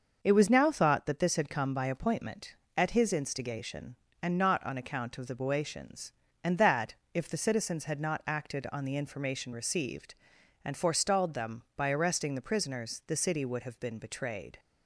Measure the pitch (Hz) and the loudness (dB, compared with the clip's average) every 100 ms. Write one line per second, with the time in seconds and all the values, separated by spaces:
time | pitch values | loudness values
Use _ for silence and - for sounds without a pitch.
0 | _ _ 190 202 190 247 302 - 156 143 | _ _ 6 8 8 8 6 6 4 4
1 | - 143 175 - 143 151 135 135 131 131 | 2 0 2 2 -2 -2 -2 -2 -4 -2
2 | 143 226 110 - - - _ - 180 233 | -2 -2 -6 -12 -16 -20 _ 0 2 4
3 | 220 170 139 - 120 110 - 73 - 123 | 4 2 -2 -6 -6 -6 -8 -10 -12 -16
4 | _ _ 175 175 190 185 110 131 123 135 | _ _ -2 2 2 2 -2 -6 -4 -4
5 | 120 - 127 123 131 143 147 - 67 - | -4 -8 -8 -4 0 0 -2 -10 -14 -14
6 | - _ _ _ 170 175 208 127 110 - | -16 _ _ _ -2 6 6 4 -2 -10
7 | _ 175 - 160 - 214 - 165 - 143 | _ -4 -4 -2 2 2 0 -4 -4 -4
8 | 156 156 - 151 - 143 135 143 135 143 | -2 -4 -2 -4 -4 -6 -6 -6 -2 -2
9 | 143 143 139 131 127 120 - 185 139 69 | -4 -4 -4 -4 -6 -6 -2 -2 -2 -6
10 | - - _ _ _ _ - 139 175 156 | -14 -20 _ _ _ _ -8 0 0 2
11 | - 196 180 135 113 113 _ - 139 143 | 2 2 2 -2 -6 -8 _ -4 0 2
12 | 175 - 151 135 - 214 143 127 113 - | 0 0 -2 -4 -2 -2 -2 -6 -8 -10
13 | - 156 - 151 131 123 127 117 120 113 | -4 -2 0 0 -2 -4 -6 -8 -8 -8
14 | 107 - 127 104 62 - _ _ | -10 -8 -6 -6 -10 -18 _ _